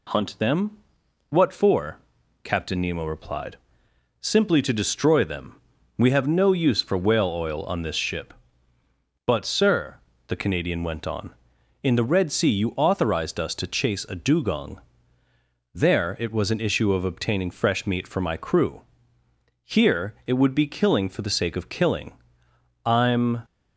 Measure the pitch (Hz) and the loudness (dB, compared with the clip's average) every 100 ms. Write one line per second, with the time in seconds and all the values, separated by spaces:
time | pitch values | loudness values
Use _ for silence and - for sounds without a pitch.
0 | - 107 101 - 110 160 208 208 _ _ | -2 -2 -2 -2 0 0 -2 -8 _ _
1 | _ _ _ 156 185 - 208 131 76 - | _ _ _ 2 2 4 2 2 -2 -12
2 | _ _ _ _ - 98 - 90 90 85 | _ _ _ _ -2 -2 0 -2 -2 -2
3 | 80 80 - 73 67 - _ _ _ _ | -4 -6 -8 -8 -8 -14 _ _ _ _
4 | _ _ - 214 214 156 - 110 98 - | _ _ 0 0 4 2 2 0 -2 0
5 | 147 156 82 71 58 - _ _ _ - | 4 4 2 -4 -12 -20 _ _ _ 2
6 | 123 139 131 170 196 185 160 107 - 95 | 4 4 2 2 4 4 2 2 -2 0
7 | 95 113 95 85 82 76 - 90 80 76 | 2 2 0 -2 -4 -4 -4 -4 -4 -4
8 | - 80 - - _ _ _ _ _ _ | -6 -6 -10 -20 _ _ _ _ _ _
9 | _ _ - 113 - - 202 131 71 - | _ _ 0 0 -2 0 2 2 -4 -16
10 | _ _ - 92 104 90 85 85 85 78 | _ _ -8 -4 -2 -2 -2 -4 -4 -4
11 | 80 78 123 - _ _ _ _ 135 120 | -6 -8 -10 -18 _ _ _ _ 0 0
12 | 117 180 165 - 160 101 110 - 156 196 | 2 2 0 0 0 2 -2 0 0 2
13 | 127 85 80 - 80 - 90 - 123 101 | 0 0 -2 -6 -6 -6 -6 -4 -4 -4
14 | - 92 - 165 107 76 71 - _ _ | -8 -6 0 0 0 -4 -8 -16 _ _
15 | _ _ _ _ _ _ _ 82 156 135 | _ _ _ _ _ _ _ 0 2 2
16 | 87 104 113 110 98 110 110 - 107 95 | 0 -4 -2 0 0 0 0 2 2 2
17 | 92 90 - 101 90 - 107 95 - 92 | 0 -4 -2 -2 -2 0 0 0 -4 -4
18 | - 98 87 80 - 175 104 - _ _ | -4 -4 -4 -4 0 0 0 -4 _ _
19 | _ _ _ _ _ _ _ 214 226 87 | _ _ _ _ _ _ _ 2 4 2
20 | 101 - - 127 135 135 147 - 208 127 | -4 -8 -4 2 2 2 -2 0 2 2
21 | 95 - 101 - 87 90 - - 175 82 | 0 -4 -6 -2 -2 -4 -8 0 0 0
22 | - - _ _ _ _ _ _ 120 117 | -8 -20 _ _ _ _ _ _ 0 2
23 | 123 120 120 117 - _ _ | 4 2 0 -2 -8 _ _